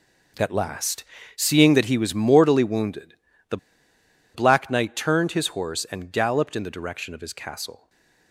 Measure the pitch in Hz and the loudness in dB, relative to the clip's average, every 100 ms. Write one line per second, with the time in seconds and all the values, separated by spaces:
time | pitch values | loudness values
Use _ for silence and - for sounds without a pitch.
0 | _ _ _ - 107 98 87 73 - - | _ _ _ -6 -2 -2 -4 -6 -8 -8
1 | - - - - - 151 151 135 113 123 | -14 -20 -20 -6 0 6 6 6 2 -2
2 | 107 101 110 143 156 135 113 110 107 - | -2 0 6 6 6 4 2 -2 -4 -6
3 | - _ _ _ _ 98 _ _ _ _ | -18 _ _ _ _ -10 _ _ _ _
4 | _ _ _ - 123 135 - 123 113 - | _ _ _ 0 2 2 2 -2 -2 -4
5 | - 160 170 170 147 101 85 82 - 95 | -2 0 0 -2 -4 -6 -6 -8 -8 -10
6 | 90 113 113 131 151 117 92 87 87 87 | -6 -2 0 0 -2 -6 -8 -8 -10 -10
7 | - 82 85 - - 73 - - _ _ | -12 -12 -14 -12 -14 -12 -14 -14 _ _
8 | _ _ _ | _ _ _